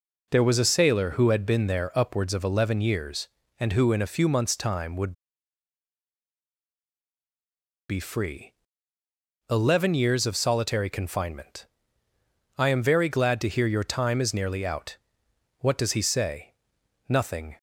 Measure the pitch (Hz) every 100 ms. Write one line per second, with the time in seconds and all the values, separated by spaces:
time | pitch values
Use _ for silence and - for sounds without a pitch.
0 | _ _ _ 123 123 123 120 - 165 107
1 | 92 80 117 110 101 117 101 92 87 127
2 | 123 101 92 98 98 98 110 107 110 95
3 | 73 73 - _ _ _ 113 98 123 107
4 | 101 - 165 135 117 - 117 90 82 87
5 | 98 90 _ _ _ _ _ _ _ _
6 | _ _ _ _ _ _ _ _ _ _
7 | _ _ _ _ _ _ _ _ - 98
8 | - 123 92 71 - _ _ _ _ _
9 | _ _ _ _ - 113 117 170 185 156
10 | 123 123 113 98 127 117 117 110 98 -
11 | 90 101 87 73 - - - _ _ _
12 | _ _ _ _ _ - 135 127 120 165
13 | 165 131 123 120 113 123 120 107 101 -
14 | 120 123 120 104 95 95 95 76 - -
15 | _ _ _ _ _ _ 131 135 117 113
16 | - 135 92 73 - _ _ _ _ _
17 | - 131 - 85 80 -